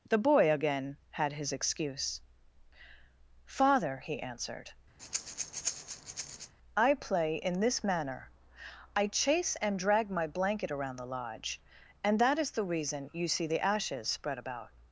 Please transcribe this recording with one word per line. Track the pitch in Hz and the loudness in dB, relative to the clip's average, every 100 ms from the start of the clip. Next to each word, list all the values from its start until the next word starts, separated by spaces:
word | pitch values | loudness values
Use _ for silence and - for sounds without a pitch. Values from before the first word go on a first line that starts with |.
| - | 2
The | 226 | 2
boy | 247 285 160 | 6 8 8
again | 151 151 139 135 139 - | 6 2 0 -4 -10 -12
had | - 147 | -2 -2
his | 147 143 | 0 -4
excuse. | 139 - - 147 135 - - - - - - - - - - - _ - - | -2 -2 -2 -4 -4 -6 -6 -12 -20 -20 -20 -20 -20 -20 -20 -20 _ -20 -20
"Father," | - - 269 269 160 135 | -14 2 6 6 2 -4
he | - 151 | -6 -6
answered, | 127 120 - 113 - - - - - - - - - - - - - - - - - - - - - - | -6 -8 -8 -8 -12 -20 -20 -20 -8 -8 -8 -10 -10 -6 -6 -8 -14 -14 -12 -12 -12 -14 -18 -20 -6 2
"I | 247 | 4
play | 285 - 185 156 160 | 2 2 2 2 0
in | 185 180 | -2 2
this | 226 247 | 2 2
manner: | 202 180 143 127 - - - - - - - | 0 0 -2 -8 -12 -20 -20 -18 -18 -16 -2
I | 208 208 | 0 2
chase | - - 330 349 | 2 2 2 2
and | - 208 196 | -2 -2 0
drag | 185 214 208 | 4 4 2
my | 185 160 | -2 -2
blanket | 160 190 214 175 | 0 0 0 -2
around | 143 135 127 | -2 -4 -6
the | 123 | -6
lodge, | 127 120 110 - - - - - - | -6 -6 -8 -8 -10 -14 -20 -20 -2
and | 208 208 | 0 4
that | 240 294 | 4 4
is | 285 | 0
the | - | -2
reason | 190 165 143 147 139 | -2 -2 -2 -6 -6
you | 170 170 | -4 -2
see | - 160 | -2 0
the | 160 | 0
ashes | 196 208 - 131 110 | 2 0 -2 -4 -6
spread | - 151 131 | -4 -4 -6
about." | 127 123 110 - - | -6 -10 -12 -20 -20